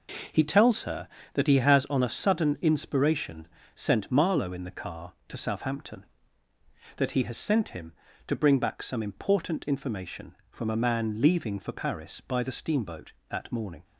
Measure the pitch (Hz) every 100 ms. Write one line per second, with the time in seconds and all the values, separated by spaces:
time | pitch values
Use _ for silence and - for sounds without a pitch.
0 | - - - - 147 196 247 208 - 82
1 | - - - - 135 139 131 139 139 139
2 | 123 - 202 170 151 - 165 151 - 139
3 | 147 156 - 82 82 - - - - 117
4 | - 127 180 180 92 90 90 - 98 82
5 | 87 _ _ - - 101 135 139 - -
6 | - _ _ _ _ _ _ _ - -
7 | 135 135 107 117 - 220 220 92 82 _
8 | _ _ - 135 147 135 113 - - 120
9 | 104 - - 196 - 156 - 135 135 101
10 | 92 - 80 _ _ - 110 110 120 117
11 | 110 107 139 180 110 98 - - 151 90
12 | 78 - _ 127 123 - - 147 90 80
13 | - _ _ 95 - 117 104 78 _